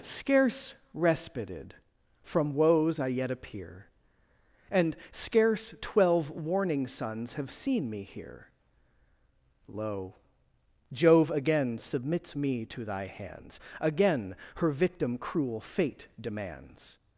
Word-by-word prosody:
Scarce 270 -1 +2 0.2
respited 135 - -1 0.5
from 150 -4 0
woes 160 +1 +4
I 130 - -1
yet 130 0 -2
appear, 95 -7 -11 0.8
And 175 -5 +2 0.2
scarce 225 -1 +3
twelve 170 -7 +3
warning 160 -3 -1
suns 115 -1 -5
have 145 -3 -7
seen 245 - -1
me 105 -2 -8
here; - - -16 1.2
Lo! 100 -2 -7 0.8
Jove 165 +2 +7
again 140 -5 +1
submits 155 +8 -3
me 135 -5 -2
to 120 - -9
thy 95 -2 -6
hands, 95 - -11 0.2
Again, 155 - +2 0.2
her 165 -2 +2
victim 150 -5 -1
cruel 125 -10 -3
Fate - - -3
demands! 105 -5 -10
145 Hz, 105 wpm, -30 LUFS, 115-170 Hz, 1.2 s, Jove